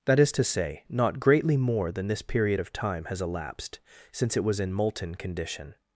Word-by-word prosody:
That 135 +1 +6
is 145 0 +8
to - - +3
say, - - -2
not 120 +1 +1
greatly 145 +3 +5
more 115 -9 +1
than 95 +3 -5
this 110 0 -2
period 105 -5 +1
of - - -5
time 95 -6 -4
has 95 +1 -6
elapsed 85 -3 -6 0.3
since 120 -3 -1
it - - +1
was 105 -2 +1
in 95 -1 -2
molten 100 -4 -2
condition. 90 -3 -7
105 Hz, 200 wpm, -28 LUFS, 95-125 Hz, 0.3 s, is